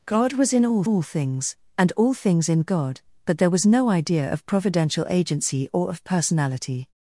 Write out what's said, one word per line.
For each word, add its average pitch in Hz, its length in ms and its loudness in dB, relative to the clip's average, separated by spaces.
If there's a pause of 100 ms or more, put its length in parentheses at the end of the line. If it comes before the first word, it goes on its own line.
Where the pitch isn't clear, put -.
God 240 260 0
was 269 180 2
in 240 140 4
all 226 180 0
all 202 180 2
things, 131 540 -4 (220)
and 180 160 2
all 240 200 2
things 170 360 0
in 165 140 2
God; 143 380 -4 (240)
but 165 120 0
there 180 120 4
was 180 160 0
no 240 240 4
idea 165 420 0
of - 140 -6
providential 175 640 0
agency 147 640 -2
or 180 180 -2
of 175 140 -10
personality. 139 880 -2 (180)